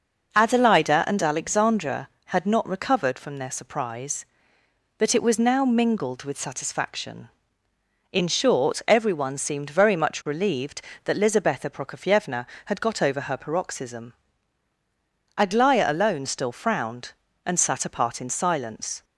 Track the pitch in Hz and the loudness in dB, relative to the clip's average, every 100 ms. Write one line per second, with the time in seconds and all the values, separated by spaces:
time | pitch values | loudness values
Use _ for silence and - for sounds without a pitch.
0 | _ _ _ 208 226 247 247 180 156 151 | _ _ _ 2 4 4 6 6 6 2
1 | - 202 156 156 156 208 220 214 147 123 | 2 0 0 -2 0 2 2 2 -2 -6
2 | 135 _ - 180 190 220 - 190 - 262 | -10 _ -4 -2 2 0 -2 -8 0 0
3 | 127 127 151 143 127 - 123 151 123 117 | 0 -2 -10 -10 -8 -10 -8 -6 -6 -8
4 | 139 - - _ _ _ _ _ _ _ | -8 -8 -10 _ _ _ _ _ _ _
5 | 220 240 226 226 233 269 262 233 233 220 | 2 2 2 4 4 4 4 4 2 0
6 | 131 127 139 139 147 - - - - - | -4 -6 -8 -8 -8 -8 -6 -4 -6 -8
7 | - 113 117 _ _ _ _ _ _ _ | -12 -14 -18 _ _ _ _ _ _ _
8 | _ 190 180 - 262 151 139 - - 220 | _ -2 0 2 4 4 2 0 4 4
9 | 220 156 135 139 - 147 143 151 214 180 | 4 0 -2 -4 -4 -4 -2 4 4 4
10 | 151 - 151 147 208 135 139 - - - | 0 -2 -6 -2 0 0 -4 -10 -16 -10
11 | - 156 214 214 165 135 147 - 139 143 | -4 0 2 4 2 -2 -8 -8 -12 -6
12 | 180 208 - 123 120 - - 202 226 - | 2 2 2 -8 -8 -16 -8 -4 -4 0
13 | 151 135 139 131 - 170 - - 127 117 | 0 0 -4 -6 -2 -4 -4 -8 -8 -10
14 | 117 _ _ _ _ _ _ _ _ _ | -14 _ _ _ _ _ _ _ _ _
15 | _ _ _ - 196 220 262 254 - 151 | _ _ _ -2 0 4 4 4 2 2
16 | 214 156 135 - 127 - 233 190 113 120 | 0 0 -6 -4 -6 -4 -4 -2 -4 -8
17 | - _ _ _ - 180 - 131 - - | -14 _ _ _ -4 -2 0 -2 -4 0
18 | 120 - 127 - 180 160 113 110 - - | -2 -2 -8 -2 0 0 -4 -10 -10 -10
19 | _ | _